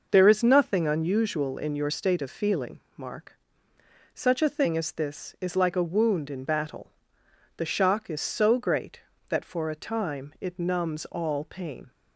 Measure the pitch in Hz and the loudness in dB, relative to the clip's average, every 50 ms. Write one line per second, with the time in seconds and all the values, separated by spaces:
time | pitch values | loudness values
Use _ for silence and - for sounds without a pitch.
0 | _ _ - 190 190 208 214 - 233 233 262 285 262 _ - 180 165 151 151 160 | _ _ 6 8 8 8 6 6 4 6 6 6 4 _ 0 0 0 0 0 0
1 | 160 170 196 220 226 - - 160 143 135 131 - - 151 147 143 147 147 147 - | 0 0 2 0 0 0 0 -2 -2 -2 -2 -4 -4 -4 -2 -2 -2 -4 -4 -2
2 | - 196 185 170 143 127 - - 208 208 196 151 123 - - 147 _ _ _ - | 0 0 0 0 -2 -8 -6 -4 -2 0 0 0 -2 -6 -10 -18 _ _ _ -12
3 | 131 127 127 147 _ - _ _ _ _ _ _ _ _ _ _ _ _ _ _ | -10 -10 -10 -12 _ -18 _ _ _ _ _ _ _ _ _ _ _ _ _ _
4 | _ _ _ - - 247 254 - 311 294 - - 277 170 165 160 160 - - - | _ _ _ -2 2 2 2 4 2 0 2 0 0 2 2 0 -2 -4 -4 -4
5 | 156 143 143 - - - - _ 185 180 - 185 185 180 175 185 175 165 170 208 | -4 -4 -4 -10 -16 -18 -10 _ -6 -2 0 2 0 2 2 0 -2 0 2 2
6 | 226 233 202 165 143 143 143 131 135 151 156 151 156 156 - - - _ _ _ | 2 2 2 0 -2 -6 -8 -6 -4 -2 -2 -2 -2 -6 -10 -14 -16 _ _ _
7 | _ _ _ _ _ _ _ _ _ _ _ - 170 - - - 196 185 202 220 | _ _ _ _ _ _ _ _ _ _ _ -8 -6 -4 0 2 2 2 2 0
8 | _ - 156 151 - - - - 214 214 240 254 - 180 160 131 117 - - - | _ -8 -8 -6 -6 -8 -2 2 2 4 4 2 2 0 0 0 -2 -6 -16 -20
9 | _ _ _ _ _ _ 170 - - - - 170 156 160 156 _ - - 226 226 | _ _ _ _ _ _ -4 -4 -4 -4 -6 -4 -4 -4 -6 _ -8 -6 -4 -2
10 | 208 160 143 139 135 147 - _ - 180 - - 170 180 180 180 170 165 151 151 | -2 -2 -4 -6 -8 -12 -12 _ -8 -8 -4 -2 -2 0 0 0 0 -2 -4 -6
11 | - - - 175 170 160 147 143 156 _ - 190 185 160 131 - - - _ _ | -8 -8 -6 -4 -2 -2 -2 -2 -4 _ -8 -8 -8 -8 -8 -10 -14 -18 _ _
12 | _ _ _ | _ _ _